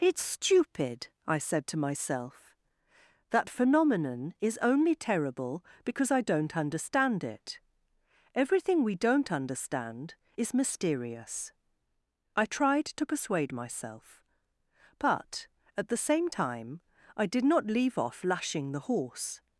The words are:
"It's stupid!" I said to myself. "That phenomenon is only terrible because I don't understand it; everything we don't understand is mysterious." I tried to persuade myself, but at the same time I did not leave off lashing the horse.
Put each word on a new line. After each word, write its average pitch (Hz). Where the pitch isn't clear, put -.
"It's 359
stupid!" -
I 160
said 151
to -
myself. 139
"That 233
phenomenon 202
is 220
only 294
terrible 143
because 254
I 262
don't 156
understand 170
it; -
everything 339
we 214
don't 254
understand 131
is -
mysterious." 123
I 214
tried 285
to 311
persuade 170
myself, 120
but -
at 202
the 233
same 330
time 123
I 214
did 247
not 294
leave 247
off 120
lashing 160
the 147
horse. -